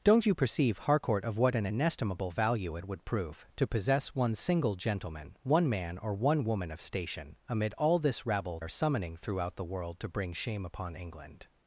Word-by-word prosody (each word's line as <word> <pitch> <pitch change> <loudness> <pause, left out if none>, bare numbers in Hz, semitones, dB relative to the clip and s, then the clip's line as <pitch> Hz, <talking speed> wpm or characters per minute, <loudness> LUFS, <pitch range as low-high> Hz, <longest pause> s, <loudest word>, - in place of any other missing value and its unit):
Don't 220 +2 +8
you 205 - +6
perceive, 130 - +2
Harcourt, 130 -9 +2
of 110 -2 -3
what 125 +2 +5
an 110 -5 +1
inestimable 105 - 0
value 105 -3 0
it 85 +3 -9
would 100 -1 -8
prove, - - -4
to - - +2
possess 135 +6 +1
one 125 -3 +2
single 135 - +3
gentleman, 90 -5 -4
one 155 +3 +4
man 90 -5 -3
or 105 -2 -3
one 140 +8 +3
woman 105 -7 -2
of 80 - -9
station, 90 -4 -4
amid 110 -3 -1
all 160 +3 +4
this 145 -5 +1
rabble 100 -7 -2
are 80 +1 -7
summoning 115 - 0
throughout 90 +1 -4
the 95 -3 -6
world 85 -2 -6
to - - -5
bring 95 -4 -4
shame 105 +2 -3
upon 90 -1 -8
England?" 80 -4 -13
105 Hz, 195 wpm, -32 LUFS, 90-130 Hz, -, Don't